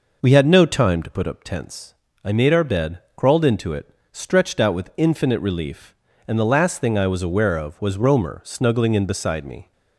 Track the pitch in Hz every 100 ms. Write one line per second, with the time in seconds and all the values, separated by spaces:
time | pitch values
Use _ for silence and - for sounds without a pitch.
0 | _ _ 127 139 139 185 165 - 110 85
1 | - - 85 69 - 87 - - - _
2 | _ _ - 107 135 165 151 92 80 87
3 | _ - 127 165 151 101 - 73 - _
4 | _ - - 185 185 - 107 90 92 -
5 | 160 156 139 107 98 85 73 - - _
6 | _ _ - 110 110 143 180 - 120 104
7 | 95 92 90 95 107 82 76 - 101 98
8 | 127 139 82 - - - 120 117 113 107
9 | 95 98 101 80 69 60 - _ _